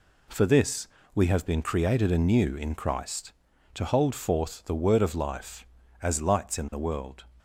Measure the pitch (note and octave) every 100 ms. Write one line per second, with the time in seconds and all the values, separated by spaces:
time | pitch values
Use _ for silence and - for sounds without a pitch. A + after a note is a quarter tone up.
0 | _ _ _ - G2 C#3 - - - _
1 | _ - F2+ F#2 F2 D#2+ - F2+ E2+ B2
2 | G2+ F2 E2+ A#2+ D#2+ C#2 D2+ D#2 E2+ C2
3 | - - - _ _ _ _ - G#2 B2+
4 | D3 - - D#2+ D#2+ - - D#2+ F2+ A2
5 | F#2+ D#2+ C#2+ C2+ - - - - - -
6 | F2 D2+ D#2+ G2+ - - C#2+ C#2+ D#2+ D2
7 | C2 C2+ - -